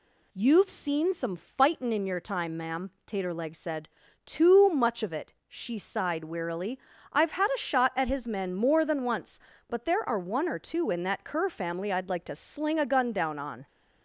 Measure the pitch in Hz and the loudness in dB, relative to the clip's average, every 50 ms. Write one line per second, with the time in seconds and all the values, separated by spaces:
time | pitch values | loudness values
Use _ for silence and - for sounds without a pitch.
0 | _ _ _ _ _ _ _ 190 202 262 302 359 403 - - - - 294 285 294 | _ _ _ _ _ _ _ 2 4 6 8 6 6 4 0 -4 -2 0 0 2
1 | 320 370 381 - - 214 180 - - - _ - 269 302 339 _ 254 240 226 208 | 2 0 0 0 -2 -4 -4 -6 -10 -14 _ 2 2 2 2 _ -4 -2 -2 -2
2 | 196 190 185 175 _ - 247 180 170 165 160 165 160 165 165 170 185 190 _ _ | -2 -2 -4 -4 _ -4 -4 -2 -2 -4 -4 -6 -6 -4 -6 -6 -6 -8 _ _
3 | _ - - 196 180 180 170 165 165 156 165 - - 175 160 156 156 _ _ _ | _ -6 -4 -4 -2 -2 -4 -4 -6 -8 -8 -8 -6 -6 -6 -6 -8 _ _ _
4 | _ _ _ _ _ - - - 320 349 381 392 403 392 349 269 240 233 - - | _ _ _ _ _ -12 0 4 6 8 10 8 8 6 6 4 2 2 0 -2
5 | 220 175 160 151 - _ _ _ _ _ - - - - 240 208 - - - 226 | -6 -6 -4 -8 -8 _ _ _ _ _ -14 -12 -8 -6 -6 -6 -6 -4 -4 -2
6 | 190 180 170 165 160 160 165 170 165 170 165 170 180 220 262 - _ _ - - | -2 -2 -2 -4 -6 -6 -6 -4 -4 -4 -4 -4 -4 -6 -6 -8 _ _ -20 -20
7 | - - - 285 320 311 - - 392 453 - - - - - 254 247 254 - 254 | -20 -4 2 2 2 2 2 0 0 0 0 -2 -4 0 2 2 2 2 2 0
8 | 269 240 269 277 226 233 214 190 190 185 180 190 226 262 302 320 320 277 302 277 | 0 0 0 -2 -2 -4 -4 -2 -2 -2 -2 2 2 4 4 4 2 2 0 -2
9 | 247 240 226 180 - - - - - - - _ _ _ 240 233 _ 330 339 427 | 0 -2 -2 -2 -4 -8 -14 -14 -16 -20 -20 _ _ _ -8 -4 _ 0 0 0
10 | - - 240 196 175 175 208 262 349 339 214 160 - - - 339 339 233 175 170 | 0 -2 -4 -4 -2 -2 -2 -2 -2 -2 -4 -4 -6 -4 -2 -2 0 0 0 0
11 | 175 185 202 - _ - - 311 381 370 - - 190 170 175 180 196 208 190 185 | 0 -2 -4 -4 _ -6 -2 -2 -2 -2 -2 -4 -4 -4 -4 -4 -2 -2 -2 -2
12 | 185 180 180 175 _ - 147 - - - - 285 302 302 311 320 294 226 277 262 | -2 -2 -4 -4 _ -8 -8 -6 -6 -6 -4 -2 -2 0 0 0 0 2 2 2
13 | 254 240 208 190 165 156 151 147 143 147 123 117 139 _ _ _ _ _ _ _ | 2 0 0 -2 -2 -2 -2 -6 -6 -8 -8 -10 -14 _ _ _ _ _ _ _